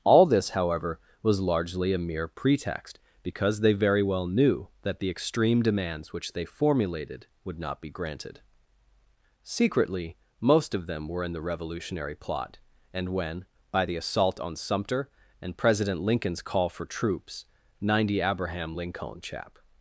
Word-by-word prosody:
All - - +11
this, - - +4
however, 85 -2 -1 0.2
was 105 -3 +3
largely 90 +1 0
a 95 - 0
mere 80 -1 -3
pretext, 135 +10 -1 0.2
because 100 +2 0
they 110 0 +6
very 100 0 +4
well 95 -2 0
knew 125 +10 +3
that - - -4
the 95 - -1
extreme 115 +6 +2
demands 95 -8 -1
which - - -6
they 85 - -5
formulated 100 - 0 0.2
would 90 -3 -8
not 75 -4 -6
be 80 -2 -11
granted. 80 -4 -8 1.0
Secretly, 90 -2 +1 0.2
most 150 +6 +5
of 90 -5 -3
them 75 -3 -6
were 90 +2 -4
in 85 -1 -4
the 80 - -6
revolutionary 85 -2 -6
plot; - - -6 0.3
and 90 0 -4
when, 90 -1 -4 0.3
by 95 -2 +3
the 85 -1 -3
assault 95 +3 +1
on 85 -3 -6
Sumter 125 - -2 0.3
and 90 -1 -8
President 105 -6 +3
Lincoln's 105 -4 0
call 90 -1 0
for - - -9
troops, - - -3 0.4
ninety 105 -1 +3
ABRAHAM 90 -3 -2
LINCOLN 90 0 -8
Chap. - - -10
90 Hz, 150 wpm, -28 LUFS, 85-105 Hz, 1.0 s, All